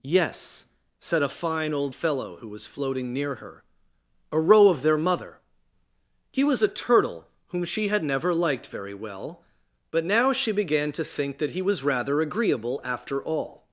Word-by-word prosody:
"Yes," 170 +5 +1 0.3
said 165 -2 +2
a 140 - +1
fine 160 0 -3
old 140 -2 -3
fellow 150 -2 -3
who 115 - -14
was 105 0 -5
floating 130 -3 -4
near 140 +1 -3
her, - - -16 0.7
"a 155 - +1
row 205 +5 +8
of 165 -8 0
their 155 +1 +3
mother!" 180 +3 -2 0.9
He 270 - +1
was 275 -6 +3
a - - +7
Turtle 140 - +2 0.2
whom 175 -1 -3
she 205 +4 +1
had 210 -2 +1
never 150 +5 0
liked 165 -7 0
very 100 0 -9
well, 100 -1 -10 0.5
but 165 0 0
now 230 +8 +4
she 260 -4 +3
began 155 -8 0
to 160 - 0
think 140 -2 -5
that 150 - -2
he 185 - -4
was 195 -4 0
rather 140 +1 0
agreeable 140 - -1
after 130 +2 -4
all. 160 -1 -5
155 Hz, 175 wpm, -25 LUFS, 135-185 Hz, 0.9 s, row